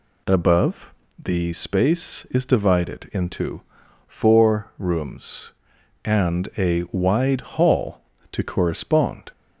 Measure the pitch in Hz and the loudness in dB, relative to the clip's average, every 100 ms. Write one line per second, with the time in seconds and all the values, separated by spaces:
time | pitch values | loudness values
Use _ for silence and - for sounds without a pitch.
0 | _ _ - 95 87 85 135 - - _ | _ _ 0 2 4 4 2 -4 -18 _
1 | _ - - 87 85 82 - 95 127 175 | _ -12 -4 -2 -2 -4 -2 0 2 0
2 | - - - 127 - 117 98 90 82 - | -4 -10 -4 -4 0 2 4 2 0 -8
3 | - 98 90 - 78 - _ _ _ _ | -8 -4 -4 -4 -6 -8 _ _ _ _
4 | _ - 110 113 110 107 - - 92 82 | _ 0 4 6 4 2 -6 -6 -2 -2
5 | 73 55 - - - _ _ _ _ _ | -4 -10 -12 -14 -16 _ _ _ _ _
6 | 107 107 90 87 92 - 90 85 87 98 | -2 0 2 -2 -4 -2 0 0 -2 -2
7 | 90 107 135 131 - - 170 80 - - | 0 0 0 -2 -6 0 2 2 -2 -12
8 | _ _ _ - - - 87 - - 156 | _ _ _ -6 -4 0 0 -2 0 0
9 | 110 50 - _ _ _ | 0 -6 -18 _ _ _